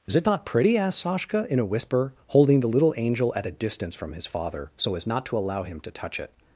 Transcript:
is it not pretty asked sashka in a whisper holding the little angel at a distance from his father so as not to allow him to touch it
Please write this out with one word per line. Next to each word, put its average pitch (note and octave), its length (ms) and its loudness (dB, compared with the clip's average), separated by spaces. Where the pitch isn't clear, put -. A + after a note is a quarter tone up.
is F#2+ 80 -2
it D#3+ 100 4
not G#3 200 0
pretty F#3+ 320 2
asked F#3+ 280 0
sashka F#3+ 420 -2
in B2+ 120 2
a A#2 60 0
whisper B2+ 480 -2
holding C#3 340 6
the A#2+ 60 0
little D3 300 4
angel A#2 380 0
at G#2 100 -4
a G2 60 -4
distance G#2 440 -4
from D#2 180 -10
his D#2+ 120 -8
father D#2 520 -6
so G2 180 -2
as F2 120 -4
not A#2 200 -2
to A#2+ 100 -2
allow G2 260 -2
him E2 180 -10
to F2 100 -12
touch - 280 -8
it D2+ 120 -10